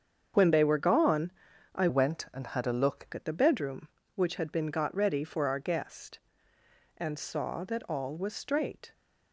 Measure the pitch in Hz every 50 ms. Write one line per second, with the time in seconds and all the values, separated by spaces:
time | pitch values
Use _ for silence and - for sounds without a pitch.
0 | _ _ _ _ _ _ _ 202 190 170 160 156 151 147 151 147 - 180 214 302
1 | 339 254 156 151 160 180 _ _ - - - - _ _ - - 190 175 127 135
2 | 131 143 165 - - - - 135 127 - - 131 120 123 120 120 131 143 - _
3 | - _ - - _ - 156 175 247 330 285 - 151 135 135 135 147 _ _ _
4 | _ _ _ - 185 165 - - 160 151 - 165 156 156 147 160 151 - - 190
5 | 208 202 156 143 151 - - 165 147 135 135 139 143 - 170 151 - - - -
6 | - - - _ _ _ _ _ _ _ _ _ _ _ _ _ _ _ _ -
7 | 170 156 151 151 - - - 156 131 123 127 143 185 185 226 226 - - 160 139
8 | 135 131 151 165 185 208 - - - - 277 302 285 123 - _ - - _ _
9 | _ _ _ _ _ _